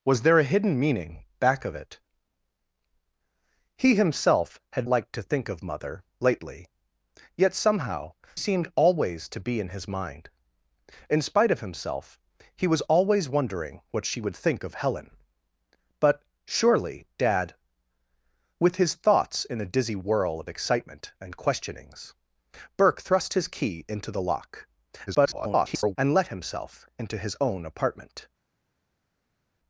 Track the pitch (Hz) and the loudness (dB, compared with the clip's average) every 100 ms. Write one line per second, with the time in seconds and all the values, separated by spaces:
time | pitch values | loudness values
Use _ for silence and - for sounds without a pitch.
0 | - 127 139 165 139 196 202 131 151 113 | 2 4 6 6 6 2 2 2 0 0
1 | 82 82 - _ 127 135 95 76 73 - | -4 -14 -20 _ 2 2 -4 -8 -14 -20
2 | _ _ _ _ _ _ _ _ _ _ | _ _ _ _ _ _ _ _ _ _
3 | _ _ _ _ _ _ _ _ 262 202 | _ _ _ _ _ _ _ _ 4 6
4 | 190 - - 117 85 - _ - 120 123 | 4 2 4 4 0 -10 _ -6 0 0
5 | - - - 143 113 87 87 76 71 82 | 0 -10 -4 -4 -2 -8 -6 -8 -8 -12
6 | _ _ 123 120 80 69 87 _ _ _ | _ _ 2 2 -6 -14 -20 _ _ _
7 | _ - - - 185 - 220 208 123 80 | _ -20 -20 0 0 4 0 2 -2 -6
8 | 78 _ _ - - 185 165 - 165 175 | -8 _ _ -8 -2 -2 0 4 4 4
9 | 104 82 - 110 117 117 95 95 98 95 | -2 -2 -10 -8 -4 -4 -4 -8 -6 -6
10 | 87 71 - _ _ _ _ _ - - | -6 -10 -20 _ _ _ _ _ -20 -20
11 | - 151 143 202 226 165 101 87 - 69 | 0 0 2 2 2 0 -4 -8 -8 -8
12 | - _ _ _ - - 180 160 - 165 | -10 _ _ _ -20 -4 0 0 2 2
13 | 190 202 147 143 123 92 76 78 _ 110 | 4 0 0 -2 -2 -4 -8 -12 _ -6
14 | - - 104 90 170 123 87 - 139 110 | -4 -4 -6 -2 -2 -2 -8 -4 -4 -4
15 | - _ _ _ _ _ _ _ _ _ | -10 _ _ _ _ _ _ _ _ _
16 | 147 143 _ _ - - 233 185 85 67 | 2 2 _ _ -8 0 2 2 0 -10
17 | - - 123 98 90 _ _ _ _ _ | -16 -2 2 2 -2 _ _ _ _ _
18 | _ _ _ _ _ _ 175 180 175 - | _ _ _ _ _ _ 0 2 0 2
19 | - 196 - - - 120 98 131 113 101 | 4 4 2 -6 -8 -6 -2 -2 -2 -4
20 | 92 107 90 80 78 - - 123 - 76 | 0 0 0 -4 -10 -10 0 0 0 -18
21 | - _ 92 - - 135 - 80 69 - | -20 _ -16 -4 -2 -2 -8 -12 -16 -20
22 | - _ _ _ _ - - - 196 - | -20 _ _ _ _ -20 -18 4 4 4
23 | - 185 - 185 165 - 120 82 - 107 | -2 0 0 -2 -4 -4 -4 -4 -8 -8
24 | - 101 92 78 - - - _ _ - | -6 -4 -2 -2 -6 -20 -20 _ _ -14
25 | - 95 139 - 107 110 78 - 107 92 | 0 2 2 0 -2 0 0 -2 -2 0
26 | 139 170 170 92 - - 52 - - - | 2 2 0 -8 -8 -8 -10 -16 -20 -12
27 | 110 107 104 - 135 95 80 - 131 - | -8 -6 -6 -2 -2 -2 -8 -4 -4 -4
28 | - - - _ _ _ _ _ _ _ | -20 -20 -20 _ _ _ _ _ _ _
29 | _ _ _ _ _ _ | _ _ _ _ _ _